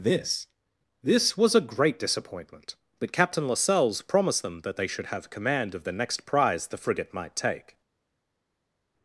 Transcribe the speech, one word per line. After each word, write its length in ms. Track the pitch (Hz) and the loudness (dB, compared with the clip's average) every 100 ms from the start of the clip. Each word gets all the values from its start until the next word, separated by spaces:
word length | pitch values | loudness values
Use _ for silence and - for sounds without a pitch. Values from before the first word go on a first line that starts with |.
This 460 | 95 175 - - - _ _ _ _ _ | 2 0 0 -6 -6 _ _ _ _ _
this 340 | 131 233 - - | 2 4 2 2
was 160 | 226 | 4
a 80 | 233 | 4
great 380 | 127 110 151 - | 2 2 2 2
disappointment, 760 | 101 - - 90 - 78 - - _ _ | -2 -4 -6 -12 -12 -16 -18 -18 _ _
but 120 | 117 | -6
Captain 360 | - 175 - 139 | 2 2 2 -2
Lascelles 540 | 117 - 190 123 98 | 0 2 4 2 0
promised 420 | - 196 190 - | 2 2 2 0
them 200 | 95 85 | -4 -8
that 160 | 98 95 | -8 -4
they 100 | 92 | -4
should 200 | - 98 | -4 -6
have 220 | 98 - | -8 -8
command 460 | - 110 143 107 87 | -6 -2 -2 -4 -6
of 80 | |
the 80 | 85 | -6
next 340 | 92 120 - - | -4 -4 -6 0
prize 420 | 143 123 85 - | 2 4 2 -6
the 100 | 104 | -6
frigate 360 | - 92 82 | -2 -2 -4
might 220 | 92 85 - | -8 -8 -4
take. 400 | 120 71 - _ _ _ _ _ _ _ _ _ _ _ _ _ | -4 -4 -10 _ _ _ _ _ _ _ _ _ _ _ _ _